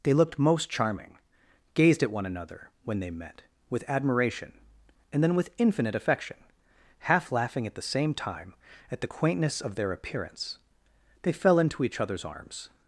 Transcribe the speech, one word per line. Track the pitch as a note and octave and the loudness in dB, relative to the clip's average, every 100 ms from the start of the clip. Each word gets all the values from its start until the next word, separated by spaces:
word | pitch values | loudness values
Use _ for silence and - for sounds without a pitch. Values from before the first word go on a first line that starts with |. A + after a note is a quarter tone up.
They | D3 | 4
looked | C#3+ E3 - | 4 4 4
most | D3 E3 - | 2 2 0
charming, | - A2 G2+ - - _ _ _ _ _ | -2 -2 -2 -12 -20 _ _ _ _ _
gazed | - E3 D3+ | 4 6 6
at | B2 | 2
one | G#2+ | 0
another, | F#2+ F2+ E2 - - _ | -4 -6 -10 -16 -20 _
when | - G#2 | -4 -4
they | F2+ | -4
met, | E2+ E2 - _ _ _ | -8 -12 -18 _ _ _
with | A#2+ - | -6 -2
admiration, | C#3 C#3 B2 A#2+ - - - - - _ _ _ | 0 2 2 2 -2 -12 -18 -20 -20 _ _ _
and | D3 | 2
then | D#3+ | 2
with | F3+ E3+ - | 2 -2 2
infinite | A#3 G3 A2+ | 2 2 -2
affection, | G#2+ - D3 - - - _ _ _ _ _ | 0 0 -2 -4 -14 -20 _ _ _ _ _
half | - E3+ - | 2 2 2
laughing | B2 A#2+ C#3 G#2+ | -2 -2 -4 -6
at | |
the | - | -8
same | - C3 D3+ | -6 -2 -2
time | C#3+ - E2 F2 - - - - | -2 -6 -8 -14 -20 -20 -20 -12
at | B2+ | -8
the | |
quaintness | A2+ - D#3 F3+ D#3 - | -8 0 0 2 -2 -2
of | A#2+ | -6
their | G2 G2 | -4 -4
appearance, | E2+ - B2+ E2 - - - _ _ _ _ _ _ | -4 -6 -8 -8 -10 -12 -12 _ _ _ _ _ _
they | F#3 | -4
fell | - F#3+ E3+ | 2 6 6
into | D#3+ - | 4 2
each | B2+ - | -2 -2
other's | G#2+ F#2+ | -4 -4
arms. | E2 D2 - - - _ | -8 -12 -16 -18 -18 _